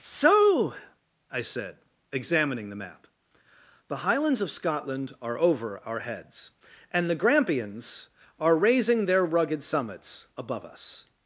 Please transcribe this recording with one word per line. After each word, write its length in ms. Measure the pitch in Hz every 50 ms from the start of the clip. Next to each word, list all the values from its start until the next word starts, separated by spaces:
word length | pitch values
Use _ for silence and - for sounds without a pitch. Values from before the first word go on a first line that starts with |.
| -
"So," 680 | - - - 269 311 403 415 415 415 370 277 202 131 - - - - _ _ _ _ _ _ _ _
I 120 | - 127
said, 360 | 120 - - 123 104 92 78 _ _ _ _ _ _ _
examining 580 | - 135 120 - 170 156 151 143 131 117 107 101
the 60 | 101
map, 300 | 101 98 90 80 - _ _ _ _ _ _ _ _ _ _ _ _ _ _ _ _ _
"the 100 | _ 147
Highlands 440 | 127 135 180 220 277 311 311 277 202
of 80 | 202 175
Scotland 640 | - - - 170 151 147 143 143 135 135 135 131 135 _
are 160 | 123 117 120
over 420 | 131 160 175 160 117 113 107 98 98 -
our 140 | 113 113 117
heads, 520 | - 120 110 92 - - - - - - _ _ _ - - - - _
and 180 | - 180 175 170
the 60 | 170
Grampians 920 | 147 170 226 277 302 247 180 151 127 110 104 101 113 123 - - - - - _ _ - _ _ _
are 180 | 156 165 165
raising 480 | 160 185 226 254 262 220 233 240 226 208
their 180 | 180 185 190 180
rugged 380 | 165 160 170 165 147 156 143
summits 680 | 135 - - 147 123 107 95 85 - - - - - _ _
above 280 | - 127 110 127 104 -
us." 400 | - - - - - - - - _ _ _ _